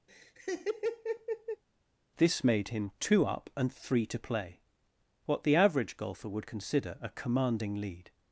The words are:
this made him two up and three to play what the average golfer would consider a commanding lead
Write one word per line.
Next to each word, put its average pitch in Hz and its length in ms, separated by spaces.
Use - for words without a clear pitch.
this - 280
made 110 240
him 107 320
two 196 240
up - 320
and 131 160
three 117 340
to - 140
play 95 400
what - 180
the 147 140
average 160 400
golfer 101 320
would 104 180
consider 107 560
a - 80
commanding 117 680
lead 92 340